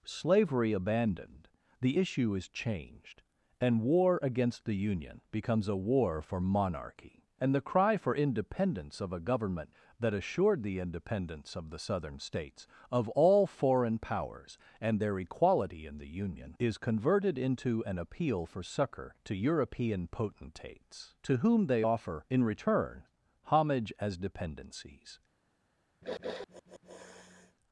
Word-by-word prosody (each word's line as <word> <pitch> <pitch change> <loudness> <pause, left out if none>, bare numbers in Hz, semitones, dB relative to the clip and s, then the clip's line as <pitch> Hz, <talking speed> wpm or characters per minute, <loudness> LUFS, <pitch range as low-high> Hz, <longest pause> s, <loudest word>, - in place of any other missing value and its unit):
Slavery 145 - +3
abandoned, 105 -1 -1 0.3
the 130 +6 +2
issue 135 - +1
is 95 -2 -5
changed 95 - -7 0.4
and 120 -2 +3
war 175 +7 +5
against 125 -3 0
the 110 -4 -2
Union 95 -9 -4
becomes 110 -1 -1
a 105 - 0
war 105 - +2
for 90 +5 -6
monarchy; 95 -5 -2
and 130 +1 +2
the 140 - +3
cry 195 +8 +4
for - - -1
independence 145 - -1
of 95 -2 -5
a 90 - -5
government 95 - -2 0.3
that 115 -2 +1
assured 185 - +2
the 95 -3 -4
independence 85 -3 -6
of 85 -4 -10
the 80 - -12
Southern 80 -6 -5
States 75 - -8 0.2
of 125 -3 +1
all 190 - +7
foreign 125 -7 +2
powers 100 - -7 0.2
and 110 -1 0
their 100 -3 0
equality 90 - +2
in 75 -1 -13
the 70 -1 -14
Union, 95 +4 -8
is 115 -5 0
converted 180 - +2
into 125 -3 -1
an 100 -4 -5
appeal 90 - -3
for 90 +2 -10
succor 85 - -4
to - - -4
European 115 - 0
potentates, 80 -1 -10
to 135 +7 0
whom 225 -3 +6
they 120 -6 +3
offer, 105 -9 0
in 130 -1 +4
return, 110 -3 0 0.4
homage 145 -8 +3
as 100 -3 -4
dependencies 90 -5 -10
110 Hz, 130 wpm, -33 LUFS, 90-130 Hz, 0.4 s, all